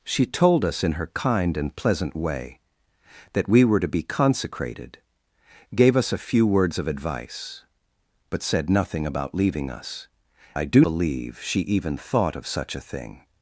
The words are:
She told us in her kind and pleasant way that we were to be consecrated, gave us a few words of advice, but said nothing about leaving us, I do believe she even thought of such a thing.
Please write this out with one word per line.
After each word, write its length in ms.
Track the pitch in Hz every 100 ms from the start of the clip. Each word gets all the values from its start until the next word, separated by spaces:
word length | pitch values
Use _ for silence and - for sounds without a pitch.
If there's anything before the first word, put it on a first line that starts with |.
She 220 | - -
told 400 | 123 - 180 170
us 180 | 90 -
in 100 | 90
her 140 | 78 82
kind 500 | - 135 110 87 78
and 180 | 73
pleasant 400 | - 117 87 85
way 440 | 82 80 69 64 - _ _ _ _ _ - -
that 160 | 101 92
we 140 | 117
were 160 | 123 104
to 80 | 85
be 160 | 85
consecrated, 920 | - - 139 131 - - 64 - 64 - _ _ _ _ _ - _
gave 220 | 113 123 127
us 140 | -
a 60 | 95
few 280 | - 117
words 320 | 110 98 92 85
of 100 | 76
advice, 760 | 69 78 64 60 - - - _ _ _ _ _ _ _
but 140 | 87
said 260 | - 90 76
nothing 360 | 98 92 80
about 300 | 76 69 69
leaving 340 | 90 98 78 67
us, 380 | 58 - - - _ _ _ _
I 120 | 73
do 200 | 73 127
believe 580 | 147 82 85 65 60 58
she 200 | - 98
even 360 | 87 101 82 67
thought 380 | - 123 87
of 120 | 67 -
such 280 | - -
a 60 | 71
thing. 420 | - 69 55 - _ _